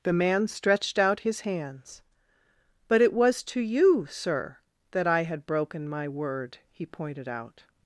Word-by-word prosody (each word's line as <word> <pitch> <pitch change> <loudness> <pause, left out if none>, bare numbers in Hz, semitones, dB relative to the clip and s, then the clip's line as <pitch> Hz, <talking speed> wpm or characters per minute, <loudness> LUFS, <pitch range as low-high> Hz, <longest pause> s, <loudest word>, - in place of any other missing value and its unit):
The 180 - +1
man 185 +4 +2
stretched 200 0 +1
out 195 0 +4
his 225 -1 -3
hands. 145 - -8 0.9
"But 225 -1 +5
it 240 - +6
was 245 +2 +3
to 250 - -4
you, 290 - +4
sir, - - -5 0.3
that 185 -1 -1
I 165 -1 +3
had 160 -3 -8
broken 155 -1 -3
my 150 0 -6
word!" 135 -3 -7
he 170 - -10
pointed 145 -4 -10
out. 120 -1 -10
170 Hz, 160 wpm, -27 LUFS, 150-215 Hz, 0.9 s, it